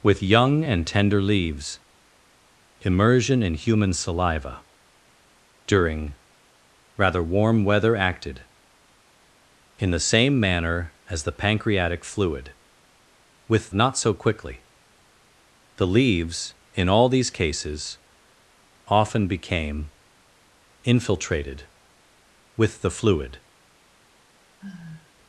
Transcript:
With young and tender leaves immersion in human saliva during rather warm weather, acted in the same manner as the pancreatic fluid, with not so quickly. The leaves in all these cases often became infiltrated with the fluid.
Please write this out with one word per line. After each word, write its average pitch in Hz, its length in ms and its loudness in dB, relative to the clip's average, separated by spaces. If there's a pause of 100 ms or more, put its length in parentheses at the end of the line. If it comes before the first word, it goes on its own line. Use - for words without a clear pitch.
With 101 200 4
young 123 400 4
and 101 260 -2
tender 101 340 2
leaves 87 600 -2 (960)
immersion 113 640 2
in 85 120 -2
human 104 380 0
saliva 82 680 -4 (1040)
during 80 460 0 (840)
rather 90 260 2
warm 101 440 2
weather, 104 320 2
acted 90 460 -4 (1300)
in 95 140 0
the 85 80 0
same 127 400 2
manner 87 540 0 (160)
as 80 140 -6
the 82 100 -4
pancreatic 98 720 -2
fluid, 73 480 -4 (920)
with 110 280 0
not 120 240 2
so 110 160 0
quickly. - 480 -4 (1160)
The 95 100 2
leaves 90 640 0 (220)
in 90 120 2
all 113 220 6
these 127 220 0
cases 76 680 -6 (880)
often 107 380 2
became 78 640 -4 (960)
infiltrated 87 800 -2 (920)
with - 280 0
the 92 80 -2
fluid. 76 480 -2 (1900)